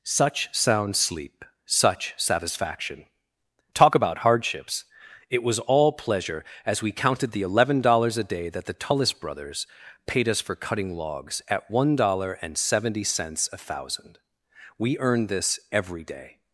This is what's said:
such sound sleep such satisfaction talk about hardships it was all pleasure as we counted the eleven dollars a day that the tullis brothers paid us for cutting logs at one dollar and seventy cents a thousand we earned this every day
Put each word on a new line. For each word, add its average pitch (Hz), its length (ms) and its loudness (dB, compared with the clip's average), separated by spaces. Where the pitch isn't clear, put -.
such - 480 0
sound 107 440 0
sleep - 500 -4
such - 540 0
satisfaction 85 880 -4
talk 151 180 8
about 110 260 2
hardships - 640 2
it 123 140 -2
was 117 160 0
all 147 340 4
pleasure 90 500 -4
as 101 160 0
we 110 100 -2
counted 127 420 0
the 101 100 -2
eleven 123 380 4
dollars 117 360 4
a 113 60 -2
day 87 260 -4
that 90 160 -8
the 104 80 -8
tullis 139 400 0
brothers 73 540 -10
paid 120 200 0
us 110 140 0
for - 160 -8
cutting 95 400 -6
logs 78 520 -8
at - 220 -2
one 139 260 2
dollar 95 440 0
and 80 160 -10
seventy 107 480 -2
cents 80 480 -4
a - 60 -14
thousand - 600 -12
we 123 200 -2
earned 120 300 2
this 95 320 -2
every 87 340 -4
day 67 360 -14